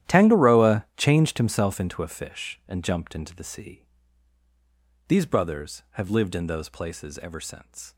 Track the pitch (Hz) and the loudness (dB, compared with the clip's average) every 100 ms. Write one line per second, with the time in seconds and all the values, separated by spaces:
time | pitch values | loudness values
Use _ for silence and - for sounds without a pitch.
0 | - 175 214 226 123 117 110 104 - - | 4 6 6 6 6 6 6 4 -4 -2
1 | - 156 156 - 113 - 101 - 92 - | 2 4 2 0 -2 0 -2 -2 -6 -6
2 | 80 - - - - - _ 92 87 87 | -10 -10 -14 -12 -16 -16 _ -8 -4 -4
3 | 82 82 78 - 85 - - - _ _ | -6 -12 -12 -14 -16 -14 -18 -20 _ _
4 | _ _ _ _ _ _ _ _ _ _ | _ _ _ _ _ _ _ _ _ _
5 | _ 185 160 110 85 73 73 - _ - | _ 0 2 -2 -2 -6 -12 -16 _ -10
6 | 95 110 98 90 85 80 78 - 85 85 | -2 -2 -2 -4 -6 -6 -8 -12 -12 -12
7 | 76 71 87 80 - - _ - - | -16 -14 -14 -14 -14 -16 _ -20 -20